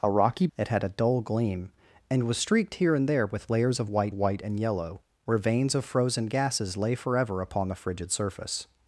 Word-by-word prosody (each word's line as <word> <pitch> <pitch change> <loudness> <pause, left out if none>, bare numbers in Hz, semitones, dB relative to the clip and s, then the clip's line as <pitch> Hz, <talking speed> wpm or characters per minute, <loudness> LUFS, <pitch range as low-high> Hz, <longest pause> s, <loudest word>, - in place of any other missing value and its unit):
A 105 - +5
rocky 110 - +4
it - - -2
had 100 -3 +1
a - - -1
dull 115 +6 +2
gleam, 105 -4 -2 0.4
and 130 -1 +2
was 120 0 0
streaked 220 -2 +2
here 170 -4 +3
and 135 -1 +2
there 135 -8 +3
with 105 +3 -8
layers 120 +2 +2
of 105 -3 -4
white 105 0 0
white 100 0 0
and 105 0 -4
yellow, 100 -5 -3 0.2
where 115 0 +2
veins 120 +6 +2
of 140 - 0
frozen 125 -2 +1
gases 120 -6 0
lay 110 +5 0
forever 125 -6 -1
upon 95 +1 -3
the - - -3
frigid 90 0 -7
surface. 100 -2 -2
110 Hz, 210 wpm, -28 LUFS, 100-125 Hz, 0.4 s, A